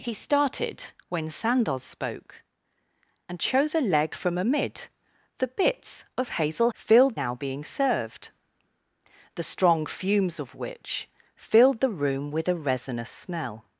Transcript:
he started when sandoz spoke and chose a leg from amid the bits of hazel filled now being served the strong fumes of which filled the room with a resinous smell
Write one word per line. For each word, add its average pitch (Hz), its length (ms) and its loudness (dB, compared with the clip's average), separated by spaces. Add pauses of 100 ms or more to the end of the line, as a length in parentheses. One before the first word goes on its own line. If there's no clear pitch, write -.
he 226 140 -6
started - 760 -2 (160)
when 160 200 -2
sandoz 214 540 0
spoke - 580 -6 (880)
and 180 100 -6
chose 294 360 0
a 302 120 2
leg 156 280 0
from 175 240 -2
amid 196 500 -2 (520)
the 254 80 0
bits - 580 -2 (100)
of - 240 -4
hazel 165 340 2
filled 240 420 4
now 127 180 -2
being 135 300 -6
served 165 680 -2 (1040)
the 170 140 -4
strong 165 360 4
fumes 190 520 0
of 135 160 -8
which - 560 -8 (280)
filled 240 420 6
the 226 180 2
room 139 320 0
with 156 200 -2
a 180 80 0
resinous 131 520 -2
smell 127 540 -6 (160)